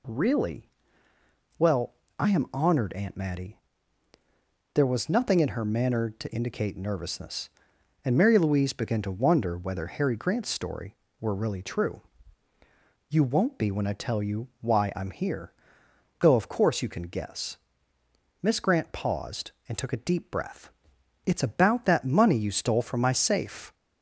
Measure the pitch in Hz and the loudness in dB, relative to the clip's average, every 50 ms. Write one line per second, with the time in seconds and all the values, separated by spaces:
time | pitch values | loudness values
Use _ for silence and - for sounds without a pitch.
0 | _ - 110 120 185 240 285 269 120 85 78 - - _ _ _ _ _ _ _ | _ -8 -4 -2 -2 0 0 0 -2 -2 -6 -10 -14 _ _ _ _ _ _ _
1 | _ _ _ _ _ _ _ _ _ _ _ _ 165 165 147 123 120 - _ _ | _ _ _ _ _ _ _ _ _ _ _ _ 2 2 4 2 -2 -6 _ _
2 | _ _ _ - - 208 202 165 - - - 135 151 175 170 139 107 90 - 98 | _ _ _ -2 0 2 2 2 0 -2 -2 0 2 2 2 2 0 -2 -4 -6
3 | 101 92 - - 95 95 90 90 92 95 - _ _ _ _ _ _ _ _ _ | -6 -6 -6 -6 -6 -6 -4 -6 -8 -10 -12 _ _ _ _ _ _ _ _ _
4 | _ _ - _ _ _ _ _ _ _ _ _ _ _ _ 151 143 127 127 120 | _ _ -20 _ _ _ _ _ _ _ _ _ _ _ _ 2 2 2 2 -2
5 | - - 170 233 254 - 196 180 156 135 - 120 110 107 107 117 127 127 123 117 | -2 0 0 0 2 4 4 4 4 2 0 -2 -2 0 0 0 2 2 2 0
6 | 113 113 110 _ - - - 117 120 120 - - 117 104 98 95 95 104 101 87 | -2 -2 -6 _ -10 -6 -4 -4 -4 -4 -2 -4 -4 -4 -4 -6 -6 -4 -4 -4
7 | 80 85 - - - - - - - - _ _ _ _ _ _ _ _ _ _ | -6 -8 -8 -10 -12 -12 -10 -12 -12 -14 _ _ _ _ _ _ _ _ _ _
8 | _ 131 123 139 196 226 226 202 170 151 147 143 139 135 - - 117 - 117 110 | _ 0 2 4 6 6 6 6 4 4 4 2 2 0 -2 -4 -2 -2 0 -2
9 | 104 101 92 92 123 151 175 147 98 87 85 87 90 92 95 90 80 87 - - | -2 -4 -4 0 2 4 4 4 2 0 -4 -4 -4 -4 -4 -4 -4 -6 -4 -2
10 | 147 135 117 - - 175 208 247 - - - - - 82 82 - 85 95 _ _ | 0 0 0 -2 -2 -2 -2 -2 -4 -6 -6 -6 -6 -6 -6 -8 -10 -12 _ _
11 | _ _ _ _ 113 110 98 95 110 110 101 92 92 - - 208 208 135 - - | _ _ _ _ -4 -2 -2 -2 -2 -4 -4 -6 -8 -6 -4 -2 -2 -2 -4 -8
12 | _ _ _ _ - - _ _ _ _ _ _ _ _ _ _ _ _ _ _ | _ _ _ _ -20 -20 _ _ _ _ _ _ _ _ _ _ _ _ _ _
13 | _ _ 151 160 143 123 127 160 220 285 - _ 110 104 95 101 101 101 104 - | _ _ 2 2 2 4 2 2 2 0 -2 _ -2 0 0 0 -2 -2 -2 -4
14 | - - 117 107 104 101 104 107 120 - _ _ - 113 113 104 104 101 - 92 | -4 -4 -2 -2 -2 -2 -4 -4 -6 -10 _ _ 0 2 2 2 2 0 -4 -6
15 | 98 95 - - 185 202 120 87 85 - _ _ _ _ _ _ _ _ _ _ | -8 -8 -6 -4 -4 -4 -4 -6 -10 -16 _ _ _ _ _ _ _ _ _ _
16 | _ _ _ _ - 160 135 113 - - - - 220 170 123 - 131 113 - 87 | _ _ _ _ 6 6 6 6 2 -2 0 2 2 2 2 0 -6 -4 -6 -8
17 | 87 87 - 90 85 - - - - - - _ _ _ _ _ _ _ _ _ | -8 -6 -6 -8 -8 -8 -10 -10 -10 -10 -12 _ _ _ _ _ _ _ _ _
18 | _ _ _ _ _ _ _ _ - 202 220 - - 190 180 160 - - - - | _ _ _ _ _ _ _ _ -2 -2 -2 0 2 2 2 2 0 -4 -12 -4
19 | - 123 95 69 - - - - - - _ _ _ - 117 - - - - 113 | -2 -2 -2 -2 -4 -10 -10 -12 -12 -14 _ _ _ -8 -6 -6 -4 -4 -6 -4
20 | _ - 180 170 - _ - 92 - - - - - - _ _ _ _ _ _ | _ -2 -2 -2 -2 _ -6 -6 -6 -6 -14 -18 -20 -20 _ _ _ _ _ _
21 | _ _ _ _ _ - 175 - - 113 - - 180 208 233 247 - 190 175 143 | _ _ _ _ _ -2 0 0 -2 -4 2 4 4 4 4 2 2 2 2 2
22 | - 131 135 196 226 226 147 110 104 104 98 - - 123 110 117 120 - - 120 | 2 2 4 6 6 6 4 2 0 -2 -2 -2 0 2 2 2 0 0 -2 0
23 | 123 127 123 - - - 214 185 127 101 - - - - _ _ _ _ _ _ | 2 2 2 2 0 0 0 0 -2 -6 -12 -16 -18 -18 _ _ _ _ _ _